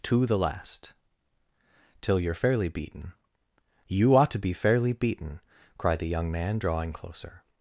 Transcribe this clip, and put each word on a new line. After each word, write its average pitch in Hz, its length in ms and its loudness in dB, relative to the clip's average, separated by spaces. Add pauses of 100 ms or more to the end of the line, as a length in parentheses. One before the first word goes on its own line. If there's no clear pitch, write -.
"To 123 220 2
the 117 120 2
last?" - 560 -4 (1080)
"Till 95 180 2
you're 87 140 0
fairly 120 360 0
beaten." 76 440 -10 (760)
"You 110 280 4
ought 139 160 6
to 110 80 -4
be 95 140 -2
fairly 120 400 2
beaten!" 82 460 -4 (380)
cried 82 220 0
the 82 80 -4
young 82 240 -2
man, 87 280 -2
drawing 82 340 -2
closer. - 520 -14 (160)